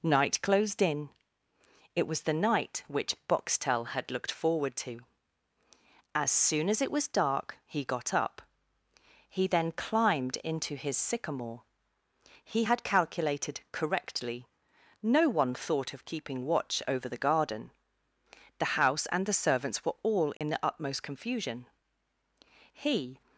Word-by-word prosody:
Night 140 -4 +4
closed 200 +1 +2
in. 150 -6 +2 0.9
It - - +2
was 160 0 -2
the 155 - 0
night 210 +7 +1
which - - -1
Boxtel 120 -1 +1
had 125 - -4
looked 125 -1 -3
forward 160 -6 0
to. 120 -2 -6 1.1
As - - +3
soon 155 +4 +5
as 215 +4 +2
it 275 - +1
was 295 -1 +1
dark 140 -9 0
he 145 -2 -4
got 125 -2 -3
up. - - 0 0.9
He 190 0 +1
then 165 -3 +2
climbed 165 - +1
into 160 -2 -4
his 140 -1 -2
sycamore. 130 - -3 0.8
He 225 +1 0
had 240 +1 +2
calculated 155 -6 +1
correctly; 120 -6 -3 0.6
no 295 +9 +6
one 140 - +2
thought 135 +1 -2
of 135 - -15
keeping 140 -5 -6
watch 165 +3 +1
over 130 -1 -2
the 120 - -7
garden; 145 -5 +1 0.9
the - - +1
house 135 +4 +4
and 185 +3 0
the 210 - 0
servants - - +2
were - - -1
all 185 -9 +2
in 150 - -6
the 155 - -2
utmost 140 -2 -2
confusion. 140 - -5 1.0
He 150 - -2
155 Hz, 135 wpm, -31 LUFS, 135-195 Hz, 1.1 s, no